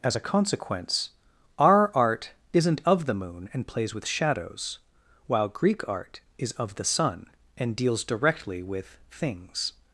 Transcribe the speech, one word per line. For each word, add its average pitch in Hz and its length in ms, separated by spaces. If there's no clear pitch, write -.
As 123 140
a 117 40
consequence - 880
our 202 360
art 113 380
isn't 165 320
of 175 200
the 123 80
moon 90 380
and 127 160
plays 110 260
with 107 120
shadows, - 760
while 107 220
Greek - 400
art - 320
is 120 160
of 113 220
the - 100
sun 98 400
and 117 180
deals 120 300
directly 110 580
with 95 340
things. - 600